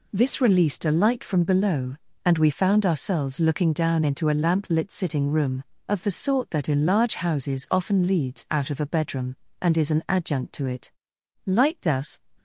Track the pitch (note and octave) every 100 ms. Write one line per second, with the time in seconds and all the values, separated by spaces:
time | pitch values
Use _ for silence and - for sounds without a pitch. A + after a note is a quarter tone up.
0 | _ F#3+ C4+ - B3 F#3 D#3+ - D#3+ D#3+
1 | G#3+ A#3+ - F3+ E3+ F#3+ G3+ D3 B2+ C#3
2 | - - F3+ E3 D#3 - F#3+ G#3 G3 D3+
3 | - E3+ C#3 C3+ D#3+ D#3 E3+ D#3 E3 E3
4 | D3+ C#3 D3+ D3 E3 F#3+ - D#3+ - -
5 | E3+ D3 C#3+ D#3 C#3 C3 - - - G3
6 | G#3 - - C4+ - D3+ C#3+ C#3+ D3+ G3+
7 | A#3 - F3 D3 C#3+ C3+ - F#3 - G3+
8 | F3+ F#3+ C3 - - D#3 C3+ C#3+ D3 E3
9 | D3+ C3+ B2+ B2+ - - F3 D#3+ D3+ D#3
10 | - F#3 - C3+ - - C3+ B2+ - _
11 | _ _ _ _ - F#3+ D4 - E3+ C3+
12 | C#3 - _ -